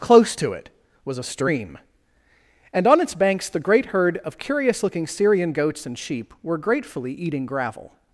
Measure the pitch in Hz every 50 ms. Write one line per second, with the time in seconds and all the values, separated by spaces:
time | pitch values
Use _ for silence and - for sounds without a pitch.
0 | - - 240 240 220 - - - 156 120 92 - - - _ _ _ _ _ _
1 | _ 139 131 123 127 - - - 131 139 160 127 104 85 69 - _ _ _ _
2 | _ _ _ _ _ _ _ _ _ _ _ _ _ _ - 185 185 233 294 339
3 | 349 - - 165 196 196 196 185 - - - 170 143 185 214 262 247 - - 190
4 | 180 175 170 - - 160 - - - - 277 294 269 254 214 - - 185 - 170
5 | 160 - - - 202 208 214 185 175 170 143 151 147 156 147 - - 123 123 -
6 | - - 151 117 110 _ - _ - 160 170 156 151 202 240 294 - - - 143
7 | 123 127 139 165 175 160 147 139 131 120 135 135 127 113 104 - - - _ _
8 | _ _